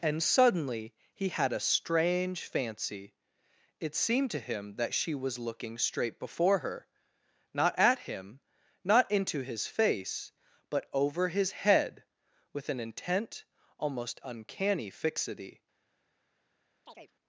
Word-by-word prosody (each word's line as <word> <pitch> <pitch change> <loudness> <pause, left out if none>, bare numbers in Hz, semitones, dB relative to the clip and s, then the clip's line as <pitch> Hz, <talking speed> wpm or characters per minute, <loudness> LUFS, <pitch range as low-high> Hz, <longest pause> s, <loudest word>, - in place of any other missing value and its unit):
And 155 0 +1
suddenly 145 - +4 0.2
he 195 -1 -2
had 135 -7 +1
a - - -1
strange 180 +2 +2
fancy: 105 -4 -4 0.7
it 155 -2 -5
seemed 250 - +2
to 150 - -2
him 105 -4 -6
that 120 - -1
she 160 - +1
was 135 -3 -3
looking 115 -1 -7
straight 120 -1 0
before 190 +3 +2
her, 145 - -7 0.7
not - - +2
at - - +6
him, 100 +7 -9 0.4
not 220 +6 +6
into 195 -8 +1
his 120 -5 -4
face, 210 - 0 0.4
but - - -1
over 145 +6 +1
his 195 +1 +1
head, 205 0 +3 0.5
with 145 -1 -7
an 130 - -2
intent, 180 - -3 0.3
almost 125 -5 -4
uncanny 125 - -3
fixity. 160 +10 -4
150 Hz, 120 wpm, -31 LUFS, 115-185 Hz, 0.7 s, at